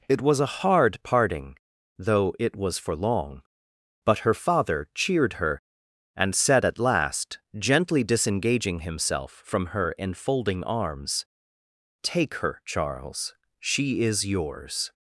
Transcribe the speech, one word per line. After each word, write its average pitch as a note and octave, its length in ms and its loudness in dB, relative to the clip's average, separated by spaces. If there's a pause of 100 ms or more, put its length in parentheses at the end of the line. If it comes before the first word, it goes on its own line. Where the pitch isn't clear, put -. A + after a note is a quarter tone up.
It C3 120 4
was C#3 180 2
a C#3+ 60 2
hard D#3+ 580 2
parting, F2 540 0 (400)
though G2 420 2
it A#2 160 -2
was G2 220 -2
for - 180 -4
long. D#2 480 -2 (600)
But A2 140 4
her A2+ 140 2
father G#2 600 0
cheered E3 400 2
her, D#2 280 -2 (540)
and F#2 200 0
said C3 300 4
at E2+ 140 0
last, G2+ 600 0 (180)
gently C#3 460 2
disengaging G#2 760 0
himself D#2 680 -4
from F#2 220 -2
her F2 300 -2
enfolding G2 680 -2
arms, D#2 600 -4 (760)
"Take - 320 -2
her, - 300 -4
Charles! C#2 680 -6 (240)
She C3+ 440 -2
is G#2 220 0
yours!" D2+ 680 -4 (180)